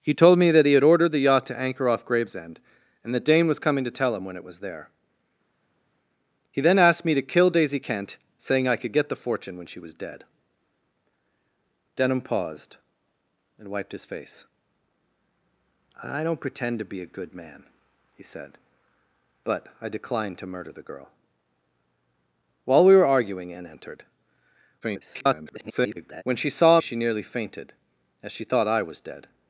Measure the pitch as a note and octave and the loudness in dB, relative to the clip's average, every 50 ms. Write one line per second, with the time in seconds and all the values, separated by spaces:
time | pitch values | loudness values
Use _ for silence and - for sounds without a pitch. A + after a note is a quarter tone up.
0 | _ - D3 - E3+ F3 F3+ F3 F3+ E3+ D#3 D#3+ C#3+ C#3+ C#3+ C3+ C#3 D#3 E3+ E3 | _ -2 4 8 8 8 8 8 6 6 6 6 6 6 6 6 6 6 6 6
1 | E3+ E3+ D3+ C#3+ C3+ C3+ C3+ C3 - - B2+ A2+ C3 C3 B2+ - C3+ B2 A#2 A2 | 4 0 0 2 2 4 4 2 2 -4 -10 -6 -6 -8 -6 -2 0 0 0 -2
2 | - - B2 A#2 A#2 G2+ - F#2 E2 E2 D#2+ - _ _ _ _ _ _ _ _ | -2 -2 -2 -2 -2 -4 -8 -14 -14 -14 -18 -20 _ _ _ _ _ _ _ _
3 | _ A#2 B2 A#2+ - D3+ D#3 E3 E3+ E3 D3 - - D#3+ C#3+ C#3 C3 B2 B2 - | _ -6 -6 -2 2 4 4 4 4 2 0 0 0 -2 -2 -2 -4 -6 -4 -2
4 | C3+ B2+ A2+ F#2+ F#2+ F#2+ F2+ F2+ E2+ F2+ E2+ F2+ G2 F#2+ E2+ D#2 D2+ _ _ _ | -2 -2 -2 -4 -8 -10 -12 -12 -14 -16 -16 -12 -12 -12 -12 -12 -16 _ _ _
5 | _ _ _ _ _ _ _ _ _ _ _ _ _ _ _ _ _ _ _ _ | _ _ _ _ _ _ _ _ _ _ _ _ _ _ _ _ _ _ _ _
6 | _ _ _ _ _ _ _ _ _ _ _ C#3 C3+ E3 F#3+ G3 F3 F3 E3 - | _ _ _ _ _ _ _ _ _ _ _ 0 2 4 6 6 6 4 4 2
7 | - E3+ D3+ C#3 C3 C3+ - E3+ F3+ F#3 E3+ E3+ D#3 C#3 C#3 C3+ - - A#2 G2+ | -2 0 0 0 -2 0 2 4 4 4 4 2 0 0 -2 -6 -6 -6 -6 -6
8 | G2+ - - _ _ _ _ _ - - C3+ C3 C3 B2+ A#2+ G#2+ - A2+ G2+ C#3+ | -6 -10 -14 _ _ _ _ _ -4 -2 0 0 2 0 -2 -2 -4 -2 -2 -2
9 | D3 - C3+ - - B2 A2+ G2+ - G2 F2+ F2+ F2 - - F#2+ F2 D#2+ D2+ _ | -2 -2 -8 -8 -4 -6 -6 -6 -6 -12 -14 -14 -14 -14 -16 -16 -16 -16 -14 _
10 | F#2+ E2+ D2+ - - _ _ _ _ _ _ _ _ _ _ _ _ _ _ _ | -14 -14 -14 -16 -20 _ _ _ _ _ _ _ _ _ _ _ _ _ _ _
11 | _ _ _ _ _ _ _ _ _ _ _ _ _ _ _ _ _ _ _ - | _ _ _ _ _ _ _ _ _ _ _ _ _ _ _ _ _ _ _ -2
12 | C3 B2+ C3 B2+ C3 - A#2+ G2+ F2+ D#2+ D#2 D2+ - _ - _ _ _ _ _ | 0 0 0 -2 -2 -2 -4 -2 -2 -4 -10 -14 -18 _ -20 _ _ _ _ _
13 | _ _ _ _ _ _ _ _ _ _ _ _ A2 G2 G2+ G2+ F#2+ _ - G2 | _ _ _ _ _ _ _ _ _ _ _ _ -14 -8 -8 -8 -8 _ -14 -16
14 | - _ G2 D#2+ C#2 - - - - _ _ _ _ _ _ _ _ _ _ _ | -12 _ -12 -12 -12 -16 -20 -20 -20 _ _ _ _ _ _ _ _ _ _ _
15 | _ _ _ _ _ _ _ _ _ _ _ _ _ _ _ _ _ _ _ - | _ _ _ _ _ _ _ _ _ _ _ _ _ _ _ _ _ _ _ -16
16 | - B2+ C3 C#3+ D#3 E3 E3 - - C3+ - - B2+ A#2+ A#2+ A2 G#2 F#2 G#2 F#2 | -12 -10 -6 -4 -4 -4 -4 -4 -6 -10 -8 -6 -4 -4 -4 -6 -6 -8 -8 -10
17 | F2 D#2+ - G2 F2+ E2 F#2+ F2+ E2 D#2 C#2+ C#2+ _ _ _ _ _ _ _ _ | -10 -10 -10 -12 -12 -12 -14 -18 -18 -18 -20 -20 _ _ _ _ _ _ _ _
18 | _ _ _ _ G2 - - D#2+ C#2+ C#2+ - _ _ _ _ _ _ _ _ _ | _ _ _ _ -20 -16 -16 -16 -16 -16 -18 _ _ _ _ _ _ _ _ _
19 | _ _ _ _ _ _ _ _ _ G#2+ G#2 F2 _ - _ _ A#2 A2 G#2 G#2 | _ _ _ _ _ _ _ _ _ -4 -4 -4 _ -14 _ _ -12 -10 -10 -10
20 | - - C3 A2+ G#2+ G2+ F2+ - G#2 F#2 F#2 F2+ E2+ E2 - - - - D2 C#2 | -8 -4 -4 -4 -4 -6 -8 -10 -10 -10 -10 -10 -12 -14 -16 -18 -14 -14 -14 -14
21 | C#2+ - _ _ _ _ _ _ _ _ _ _ _ _ _ _ _ _ _ _ | -16 -20 _ _ _ _ _ _ _ _ _ _ _ _ _ _ _ _ _ _
22 | _ _ _ _ _ _ _ _ _ _ _ _ _ - C3 D3 F3+ F#3+ F#3+ F#3+ | _ _ _ _ _ _ _ _ _ _ _ _ _ 2 4 6 8 8 8 8
23 | F3 C#3 C3+ C3 A#2 G2 G2 F#2 F2+ F2+ F2 F#2 F2+ E2 D#2 - - E2+ D2+ - | 6 6 2 2 0 -2 -8 -10 -10 -12 -14 -14 -16 -16 -18 -18 -16 -18 -18 -18
24 | - _ _ _ _ _ _ _ _ _ _ _ _ _ _ _ - A2+ G2+ - | -20 _ _ _ _ _ _ _ _ _ _ _ _ _ _ _ -8 -8 -8 -8
25 | - - - - - C#3 C3 D#2 D#2 D2+ - - - G#2+ - - B2+ G#2 - F2+ | -10 -18 -18 -2 -2 -2 -2 -2 -8 -18 -18 -16 -16 -8 -4 -2 -2 -2 -4 -14
26 | D#2+ - - - - B2+ B2 A#2+ - D3 - - E3+ E3 E3+ E3 - - A#2+ A#2 | -16 -16 -18 -10 -6 -6 -4 -4 -4 -6 0 4 6 6 6 6 4 0 -6 -4
27 | A#2 A#2 A2+ G#2+ G2+ - - B2 A2 G#2 - E2+ - - _ _ _ _ _ _ | -2 -2 -4 -4 -8 -8 -8 -10 -10 -8 -12 -16 -16 -16 _ _ _ _ _ _
28 | _ _ _ _ - G#2 - - A2 _ C3 B2 G#2+ G#2+ A2+ A2 G2 E2 D2+ - | _ _ _ _ -16 -16 -12 -12 -6 _ 0 0 0 0 0 -2 -2 -4 -10 -14
29 | _ D#2+ C#2 C#2+ - _ _ _ _ | _ -14 -14 -14 -18 _ _ _ _